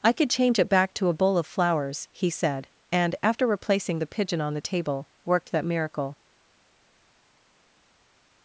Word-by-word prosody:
"I 225 +2 +6
could 290 -2 +1
change 250 -2 +4
it - - +3
back 190 -1 +4
to 185 -3 +1
a - - +2
bowl 190 +3 +3
of 170 - +1
flowers," 155 -5 -1
he 180 -3 -1
said, 145 -5 -2 0.2
and 175 0 +2
after 230 +4 +2
replacing 200 -5 0
the 160 - -3
pigeon 180 -3 -2
on 150 0 -3
the 150 - -4
table 150 -6 -3
worked 180 0 +1
that - - 0
miracle. 155 -4 -3
175 Hz, 165 wpm, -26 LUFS, 155-195 Hz, 0.2 s, I